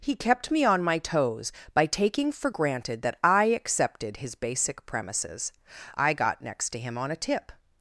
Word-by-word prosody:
He 285 -1 -2
kept 245 +1 +1
me 310 -3 +3
on 185 -2 +5
my 165 -1 +2
toes 125 -9 -1 0.2
by 150 - +6
taking 205 - +1
for 285 0 -2
granted 130 - -2
that 120 -1 -2
I 195 +5 +7
accepted 115 - 0
his 130 -5 -9
basic 120 +1 -2
premises. - - -4 0.4
I - - +4
got - - -1
next - - -3
to 120 - -7
him 120 0 -8
on 135 +4 -4
a 160 - -4
tip. 285 - -3
160 Hz, 185 wpm, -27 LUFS, -, 0.4 s, I